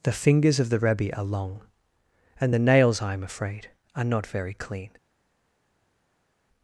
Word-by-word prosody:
The 130 - 0
fingers 150 +2 +3
of 130 -4 0
the 115 - +1
rebbe 110 -3 -1
are 105 - -6
long, 100 0 -7 0.8
and 130 -3 +1
the 115 - +2
nails, 120 -3 +5
I 100 -2 -4
am 95 -1 -8
afraid, 105 +2 -9 0.3
are 120 - -3
not 115 -4 -2
very 95 -1 -7
clean. 100 0 -12
110 Hz, 155 wpm, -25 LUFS, 100-120 Hz, 0.8 s, nails